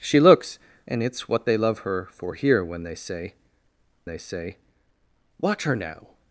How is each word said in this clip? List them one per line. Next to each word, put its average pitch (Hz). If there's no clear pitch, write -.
She -
looks 165
and 117
it's -
what 113
they 113
love 110
her 92
for 87
here 127
when 85
they 82
say 90
they 82
say 87
'Watch 202
her 135
now! 85